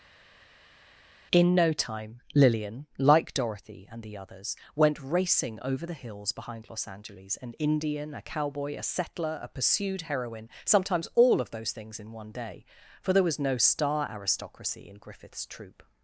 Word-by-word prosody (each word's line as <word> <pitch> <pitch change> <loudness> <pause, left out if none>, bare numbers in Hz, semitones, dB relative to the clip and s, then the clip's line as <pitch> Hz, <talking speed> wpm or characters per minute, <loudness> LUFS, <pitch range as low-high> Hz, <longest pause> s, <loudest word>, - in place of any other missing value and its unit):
In 175 0 +7
no 170 -3 +5
time, 110 -3 -4
Lillian, 125 -1 +4
like 150 +4 +5
Dorothy 105 -5 -5
and 115 0 -11
the 105 -1 -11
others, 95 0 -8 0.2
went 150 0 +4
racing 140 - +1
over 135 +5 -3
the 175 - -7
hills 110 -7 -5
behind 115 -1 -11
Los 115 -1 -5
Angeles, 95 -1 -7
an 120 -2 -11
Indian, 150 -1 -1
a - - -10
cowboy, 145 -1 -4
a - - -9
settler, 160 -3 -3
a - - -10
pursued 190 +8 +1
heroine, 120 -7 -6 0.2
sometimes 185 -4 +3
all 240 - +7
of 125 - -5
those 115 0 -4
things 110 -1 -9
in 105 +1 -13
one 110 -1 -12
day; 115 -6 -9 0.3
for 185 - 0
there 195 - +7
was 165 -4 0
no 135 -3 0
star 150 +4 +4
aristocracy 100 -1 -3
in 100 - -17
Griffith's 105 - -11
troupe. - - -15
130 Hz, 160 wpm, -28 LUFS, 110-155 Hz, 0.3 s, In